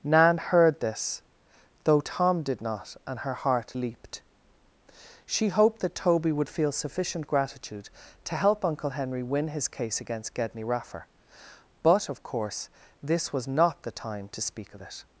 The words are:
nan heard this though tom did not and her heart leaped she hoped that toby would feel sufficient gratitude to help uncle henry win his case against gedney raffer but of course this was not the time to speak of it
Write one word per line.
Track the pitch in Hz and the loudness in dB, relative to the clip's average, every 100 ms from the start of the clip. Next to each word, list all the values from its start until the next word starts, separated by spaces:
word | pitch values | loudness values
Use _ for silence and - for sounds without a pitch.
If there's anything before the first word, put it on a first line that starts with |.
nan | 147 160 165 170 | 4 6 6 4
heard | - 175 165 147 | 4 6 6 4
this | 113 110 - - _ _ _ _ _ _ | -4 -4 -8 -8 _ _ _ _ _ _
though | - 151 | 2 4
tom | - - 185 180 | 2 0 2 2
did | 139 123 | -2 -4
not | 113 104 - - | -4 -6 -10 -14
and | - 123 | -10 -8
her | 139 | -6
heart | 123 139 127 113 | -2 2 2 0
leaped | 127 123 113 - - _ _ _ _ _ _ - - - - | -6 -6 -6 -16 -18 _ _ _ _ _ _ -20 -20 -20 -20
she | - - 214 | -8 -2 0
hoped | 165 220 - | 4 4 4
that | 180 | -6
toby | - 180 170 160 | 0 2 4 4
would | 147 147 | 0 -2
feel | - 147 | 0 0
sufficient | - 147 - 180 170 151 | 0 -6 -4 -4 -4 0
gratitude | 143 135 - - 104 - - - - | 0 0 -6 -12 -12 -12 -20 -20 -18
to | - | -8
help | 156 196 208 | 2 2 2
uncle | 180 151 147 | -2 -2 -4
henry | 143 131 127 | -4 -4 -4
win | 123 143 156 | -2 -2 -2
his | 147 - | -4 -6
case | - 113 - | -4 -6 -4
against | 113 113 110 | -6 -8 -6
gedney | - 113 113 | -4 -4 -4
raffer | 110 123 - 85 - _ _ - - - _ _ | -4 -4 -4 -14 -14 _ _ -20 -20 -20 _ _
but | 160 196 - | 4 4 2
of | 131 | -10
course | - 123 107 - - _ - _ | -6 -4 -4 -6 -12 _ -20 _
this | 143 165 - | -2 -2 0
was | 135 127 | -4 -2
not | 135 170 - | 2 2 2
the | 117 | -10
time | - 113 104 101 | -8 -8 -8 -10
to | - | -8
speak | - - 101 | -8 -8 -14
of | 101 | -16
it | 95 - - _ | -16 -16 -18 _